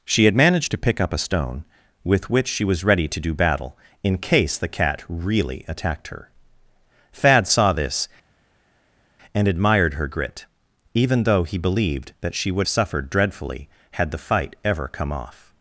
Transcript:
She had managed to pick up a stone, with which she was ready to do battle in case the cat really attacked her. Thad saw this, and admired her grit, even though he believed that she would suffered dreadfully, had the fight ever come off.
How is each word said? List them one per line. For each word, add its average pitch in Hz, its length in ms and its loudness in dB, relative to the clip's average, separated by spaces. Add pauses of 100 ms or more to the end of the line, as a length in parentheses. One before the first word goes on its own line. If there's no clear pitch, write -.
She - 200 4
had 104 100 6
managed 160 360 2
to - 60 -2
pick - 220 0
up 90 140 0
a 80 40 -2
stone, 71 480 -4 (380)
with 95 260 2
which 127 180 2
she - 160 -4
was 92 200 0
ready 92 240 4
to - 120 -6
do 80 140 -2
battle 73 440 0 (260)
in 95 140 0
case 113 400 0
the 90 100 -6
cat 73 400 -2
really 85 600 -2
attacked 80 400 -6
her. - 240 -16 (840)
Thad 127 340 4
saw 101 260 4
this, 73 340 -4 (1300)
and 104 140 2
admired 95 480 4
her 71 140 -4
grit, - 380 -8 (460)
even 123 300 2
though 98 220 2
he 90 120 -6
believed 87 640 -2
that 87 140 -6
she - 160 -4
would 92 160 0
suffered 78 420 -2
dreadfully, 73 600 -4 (240)
had 82 180 -2
the 76 80 -8
fight 90 440 -2
ever 82 240 -2
come 73 240 -6
off. 64 500 -10